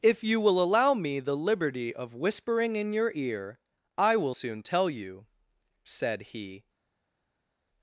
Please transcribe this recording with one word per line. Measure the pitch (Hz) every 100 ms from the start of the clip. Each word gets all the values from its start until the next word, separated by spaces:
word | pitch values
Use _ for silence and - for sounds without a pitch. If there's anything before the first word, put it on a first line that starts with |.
"If | 220 226
you | 220 226
will | 208 180
allow | 180 214 269
me | 262 156 139
the | 135 143
liberty | 175 214 156 127 120
of | 120 123
whispering | 120 175 - - 233 233
in | 214 208
your | 214 226
ear, | 156 127 107 98 120 _ _ _ -
I | 208
will | 226 143
soon | 123 123 110
tell | - 175 185
you," | 127 95 95 110 _ _ _ _ _
said | - - 123 104 101
he. | 113 98 98 _ _ _ _ _ _ _ _ _ _ _ _